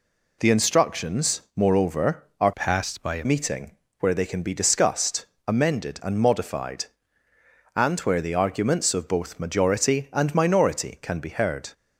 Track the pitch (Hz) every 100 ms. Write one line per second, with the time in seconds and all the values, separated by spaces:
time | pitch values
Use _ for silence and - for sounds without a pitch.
0 | _ _ _ _ 113 110 - 165 101 -
1 | 80 104 160 - _ - 101 95 92 80
2 | 104 160 _ _ 101 - - 92 - -
3 | 87 85 123 143 - 65 69 _ _ _
4 | 95 90 92 92 87 92 95 - 135 -
5 | - - - _ - 113 151 135 73 -
6 | 95 101 120 107 - 76 65 65 - _
7 | _ _ _ _ _ _ _ - 131 175
8 | - 87 82 87 98 - 107 170 - 92
9 | 82 90 87 - 85 98 92 104 - 135
10 | 139 - 147 160 170 190 120 - - -
11 | - 87 78 - 104 69 - _ _